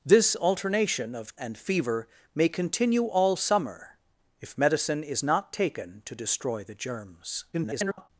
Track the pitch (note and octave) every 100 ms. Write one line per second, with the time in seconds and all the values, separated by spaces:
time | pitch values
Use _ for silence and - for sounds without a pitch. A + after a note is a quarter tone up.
0 | C#3 A3 G#3 - E3+ F#3 F#3+ G#3 G#3+ -
1 | A2+ A#2+ G#2+ - B2 A2 - F#3 A#2+ A2+
2 | A2+ _ _ D3 E3 F3 F3 - A#3+ A#3
3 | A#3 F#3 F#3+ F#3 - G#3 B2+ E2+ - _
4 | _ _ _ _ - - C#3+ D3+ - D3+
5 | D3+ B2+ C#3+ E3 - - F#3 - F2 G2+
6 | - A2+ A2+ - C3 A2 G2 G2+ B2+ A#2
7 | G2+ E2 - - - E3+ G#2+ C3 G3 G3
8 | -